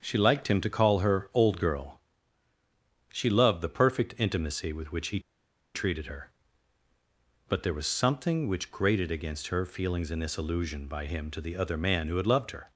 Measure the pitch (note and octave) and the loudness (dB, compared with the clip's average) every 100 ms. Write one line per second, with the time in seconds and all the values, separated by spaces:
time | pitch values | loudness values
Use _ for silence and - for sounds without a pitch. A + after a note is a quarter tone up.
0 | - G#2+ G#2 C#3 - G2+ G#2+ - A2 G2+ | 0 4 4 4 2 2 2 4 4 4
1 | G2+ G2 - B2 A2 E2+ E2+ C#2 C#2+ - | 2 0 0 2 2 4 0 -2 -8 -16
2 | _ _ _ _ _ _ _ _ _ _ | _ _ _ _ _ _ _ _ _ _
3 | _ - B2 G#2 B2 F2 D#2+ - B2+ - | _ -2 2 6 6 4 -4 2 2 4
4 | A#2+ - G#2 F#2 D#2 - E2 D#2 D#2 E2+ | -4 0 0 0 -2 -4 -6 -6 -6 -6
5 | - G2+ - _ _ _ _ - G2+ D#2+ | -4 -6 -8 _ _ _ _ -4 -2 -2
6 | D2 C#2+ - _ _ _ _ _ _ _ | -6 -12 -16 _ _ _ _ _ _ _
7 | _ _ _ _ _ F2+ F#2 D#2 D2+ - | _ _ _ _ _ -2 -2 -4 -4 0
8 | B2+ C#3 F3 E3 C3 F2+ - - G2 G#2+ | 0 0 -2 -2 0 -2 -4 0 2 2
9 | E2 D#2+ D#2 D#2 - F2+ F2+ - F#2 F2 | 0 -4 -4 -6 -4 -4 -4 -4 -2 -2
10 | E2 E2 D#2+ - D#2+ E2+ E2 D2 C#2+ D2 | -2 -4 -4 -4 -2 -2 -2 -6 -8 -8
11 | D2 D#2+ D2+ D#2+ E2 F2 F#2 D#2+ F2+ F2+ | -6 -6 -6 -8 -8 -4 -2 0 0 0
12 | D#2+ F2+ G2 C3 A#2+ - - | 0 0 2 2 0 -14 -16